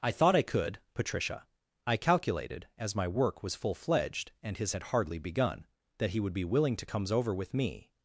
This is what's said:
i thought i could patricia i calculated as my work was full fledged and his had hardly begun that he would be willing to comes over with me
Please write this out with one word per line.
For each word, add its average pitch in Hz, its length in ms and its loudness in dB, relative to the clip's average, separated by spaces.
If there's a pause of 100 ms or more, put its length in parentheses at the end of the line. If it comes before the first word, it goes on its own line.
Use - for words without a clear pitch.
i 120 80 2
thought 170 240 6
i 160 60 6
could - 380 0 (140)
patricia - 520 -4 (400)
i 117 120 2
calculated 95 680 0 (100)
as 104 180 -4
my 95 120 2
work 104 360 0
was 95 120 -4
full 101 200 -2
fledged - 560 -2 (100)
and 101 160 -6
his 104 160 -2
had 92 140 -6
hardly 85 340 0
begun 90 480 -2 (320)
that 107 120 0
he 107 100 0
would 98 140 0
be 92 100 0
willing 123 320 2
to - 100 -10
comes 98 280 -2
over 113 220 2
with 92 200 -4
me 98 380 -2 (120)